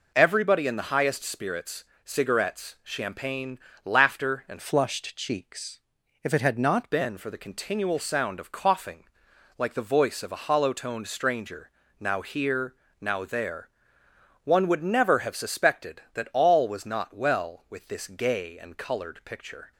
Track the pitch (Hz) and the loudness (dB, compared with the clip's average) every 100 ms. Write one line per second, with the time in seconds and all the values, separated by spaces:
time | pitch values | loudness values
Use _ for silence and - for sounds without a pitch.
0 | _ 127 165 214 196 185 139 113 98 139 | _ 6 6 6 4 4 2 -2 0 2
1 | 143 135 - - 101 87 - - _ _ | 2 0 -10 -6 -4 -4 -6 -14 _ _
2 | - - 131 120 90 - - - - - | -6 -2 2 2 2 -4 -18 -18 -12 -8
3 | 104 - 135 135 131 127 - - 95 120 | -6 -6 -6 -6 -8 -12 -18 -14 2 6
4 | 135 - 135 131 - - - 147 131 - | 6 4 -4 -4 -10 -14 0 2 2 -4
5 | - - - 101 - - - - _ _ | -10 -12 -6 -6 -6 -14 -14 -16 _ _
6 | _ _ - 147 135 117 131 208 - 147 | _ _ 0 2 2 2 2 2 0 -2
7 | 127 98 113 101 101 95 - 208 190 160 | -2 -6 -12 -12 -12 -12 -6 -4 0 -2
8 | - 143 120 92 95 - 190 185 - 82 | 0 -2 -2 -6 -12 0 2 2 -2 -14
9 | _ _ _ _ _ - 120 - 104 143 | _ _ _ _ _ -4 -2 -2 2 4
10 | 135 - 95 92 - 151 139 127 127 117 | 4 0 -10 -8 0 2 2 0 -6 -8
11 | 101 - 131 120 101 87 - _ _ _ | -8 -2 -2 -2 -8 -14 -16 _ _ _
12 | 101 98 - 147 139 131 127 _ _ _ | -2 -2 -2 -2 0 0 -4 _ _ _
13 | 104 98 95 120 101 80 - _ _ _ | -4 -2 -2 -2 -2 -6 -14 _ _ _
14 | _ _ _ _ - 175 185 170 175 240 | _ _ _ _ 2 4 4 0 2 2
15 | 220 135 113 - 110 - 160 - 87 - | 4 4 2 -6 -8 2 2 2 -12 -14
16 | - - 113 127 165 170 117 101 107 110 | -10 -8 -2 4 6 6 4 -4 -4 -4
17 | 92 104 139 117 85 87 _ 95 - 98 | -6 -2 2 2 -2 -10 _ -14 -10 -10
18 | - 92 120 113 85 85 85 - - 117 | -10 -2 0 0 -4 -14 -16 -14 -6 -4
19 | 85 - - 113 - - - | -4 -12 -14 -14 -12 -16 -18